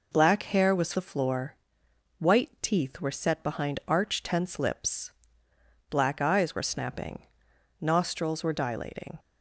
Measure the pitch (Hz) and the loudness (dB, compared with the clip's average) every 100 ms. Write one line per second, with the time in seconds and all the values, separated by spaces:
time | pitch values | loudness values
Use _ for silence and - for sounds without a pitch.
0 | _ 156 156 202 - 196 190 190 165 185 | _ 4 6 4 2 2 4 2 0 -2
1 | - - 131 127 139 _ _ _ _ _ | -4 -2 0 0 -4 _ _ _ _ _
2 | _ _ 165 226 - _ - 202 131 - | _ _ 4 4 2 _ -2 0 0 -4
3 | 139 - - 160 - 147 143 143 - 160 | -6 -2 -2 0 -4 -4 -4 -4 0 0
4 | 208 - - 170 180 - 135 - - - | 0 -4 -2 -2 -2 0 -2 0 -6 -6
5 | - _ _ _ _ _ _ _ _ 151 | -12 _ _ _ _ _ _ _ _ 0
6 | 135 143 147 196 165 - - - 127 - | 0 2 2 2 2 -2 -4 -4 -6 -6
7 | - - - _ _ _ _ _ 156 170 | -8 -10 -16 _ _ _ _ _ 2 2
8 | 175 - 160 156 165 151 127 113 - - | 0 -4 -4 -2 -2 -2 -2 -4 -6 -10
9 | - - _ _ | -12 -14 _ _